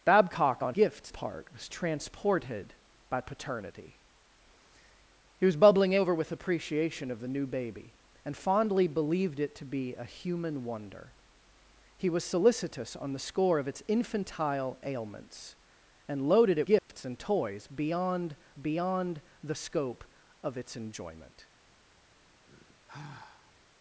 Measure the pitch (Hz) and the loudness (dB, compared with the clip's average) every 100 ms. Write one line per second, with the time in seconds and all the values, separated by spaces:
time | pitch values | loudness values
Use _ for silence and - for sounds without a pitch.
0 | - 202 185 - 147 120 127 123 196 - | 8 8 6 4 2 4 -2 4 4 2
1 | - - 113 78 - 120 - - 175 151 | -16 -8 -8 -8 -14 -18 -14 -6 -4 -4
2 | - - 202 185 127 107 - - _ _ | -6 -2 2 2 0 -8 -10 -18 _ _
3 | _ 127 - 139 - 120 92 - 82 - | _ -4 -4 -12 -8 -6 -8 -14 -20 -20
4 | _ _ _ _ - - _ - - - | _ _ _ _ -20 -20 _ -20 -20 -20
5 | _ _ _ _ 190 151 208 190 190 190 | _ _ _ _ 2 8 8 8 4 4
6 | 180 165 156 160 - 170 - 151 160 - | 4 2 -2 -4 -2 -2 0 0 0 -2
7 | 131 113 123 135 139 131 120 104 - - | -8 -6 -4 -4 -2 -4 -6 -10 -16 -20
8 | _ - - 143 190 196 220 190 180 143 | _ -12 -10 -4 0 2 2 2 2 2
9 | 151 180 190 139 147 - 139 139 127 - | 0 2 0 0 -4 -4 -6 -4 -4 -6
10 | 120 - 180 175 165 143 120 113 101 92 | -12 -8 -6 -4 -4 -4 -6 -8 -10 -16
11 | 82 - _ _ _ _ - - - - | -18 -20 _ _ _ _ -20 -20 -20 -4
12 | 185 165 - 180 214 226 165 - 113 - | -2 -2 -2 4 4 4 -6 -8 -10 -8
13 | 139 135 - - 190 156 135 - - 220 | -6 -6 -4 0 2 2 0 -8 -2 0
14 | - 208 190 - 151 139 131 - 139 131 | 0 -4 -6 -2 -2 0 -4 -6 -6 -6
15 | 110 104 107 - - - _ _ _ _ | -6 -10 -16 -18 -18 -20 _ _ _ _
16 | - 143 139 208 226 156 151 208 - - | -6 -2 4 6 6 4 4 4 2 -12
17 | 131 123 - 202 113 101 - 139 151 170 | -10 -10 0 0 0 -4 -10 -4 -2 -2
18 | 185 180 175 143 - - 151 160 180 185 | -2 -2 -4 -8 -18 -8 -4 -2 0 0
19 | 180 156 - - 147 156 - 165 135 117 | -2 -6 -12 -14 -8 -6 -2 -2 -2 -6
20 | - - _ _ 151 123 120 - 110 107 | -16 -20 _ _ -6 -6 -10 -10 -10 -10
21 | 87 80 67 - - _ _ _ _ _ | -12 -12 -20 -20 -20 _ _ _ _ _
22 | _ _ _ _ _ - - _ - 139 | _ _ _ _ _ -20 -20 _ -20 -16
23 | 147 123 - - - _ _ _ | -14 -16 -20 -20 -20 _ _ _